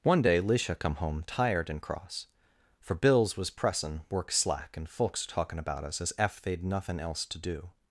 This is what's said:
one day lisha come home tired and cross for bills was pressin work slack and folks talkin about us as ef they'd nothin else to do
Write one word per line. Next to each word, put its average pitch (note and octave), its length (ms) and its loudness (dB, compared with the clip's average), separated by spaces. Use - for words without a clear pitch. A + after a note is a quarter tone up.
one E3 200 6
day F2 180 6
lisha G#2 360 2
come D#2 180 0
home D#2 320 -2
tired G#2 420 0
and D2+ 100 -4
cross - 460 -8
for - 160 -4
bills A#2+ 420 6
was F#2+ 140 -4
pressin D#2+ 580 -2
work F#2 220 -2
slack - 440 0
and D#2+ 140 -8
folks - 380 -2
talkin E2 320 -2
about D2 240 -4
us D2 180 -6
as F2 160 -2
ef G#2 240 0
they'd F2+ 220 -4
nothin F#2 360 -2
else D#2+ 280 -6
to - 100 -10
do E2 320 -6